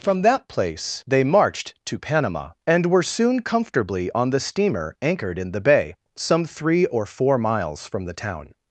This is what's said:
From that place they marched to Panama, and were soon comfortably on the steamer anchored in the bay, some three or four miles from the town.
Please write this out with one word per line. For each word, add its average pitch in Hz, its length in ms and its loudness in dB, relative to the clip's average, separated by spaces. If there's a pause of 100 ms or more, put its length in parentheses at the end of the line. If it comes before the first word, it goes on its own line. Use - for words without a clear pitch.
From 190 220 0
that 240 240 4
place - 580 -4
they 135 180 4
marched 156 520 2 (100)
to 107 140 -8
Panama, 92 540 -2 (120)
and 170 220 2
were 175 160 4
soon 240 400 0
comfortably 101 720 -2
on 123 160 2
the 135 80 2
steamer 127 600 -2
anchored 117 380 -2
in 92 140 -6
the 98 100 -4
bay, 104 320 4 (220)
some 170 300 0
three 165 420 0
or 110 180 -2
four 131 320 0
miles 107 500 -2
from 95 180 -6
the 87 80 -8
town. 80 400 -8 (160)